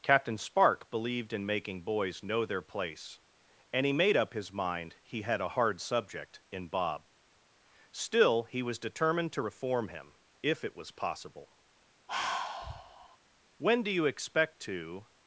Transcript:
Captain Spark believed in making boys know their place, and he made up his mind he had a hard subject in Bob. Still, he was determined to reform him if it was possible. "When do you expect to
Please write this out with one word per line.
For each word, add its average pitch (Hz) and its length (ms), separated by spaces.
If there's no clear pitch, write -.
Captain 127 360
Spark 165 520
believed 120 420
in 101 140
making 101 380
boys 98 400
know 110 200
their 98 200
place, - 560
and 131 140
he 139 80
made 180 240
up 113 160
his 95 180
mind 87 520
he 113 180
had 104 200
a 90 80
hard 107 300
subject - 640
in 92 180
Bob. 82 360
Still, 139 520
he 127 200
was 120 160
determined 160 540
to 143 80
reform 123 500
him 76 260
if 151 220
it 110 120
was 82 160
possible. - 680
"When 233 240
do 202 80
you 175 160
expect - 540
to 92 480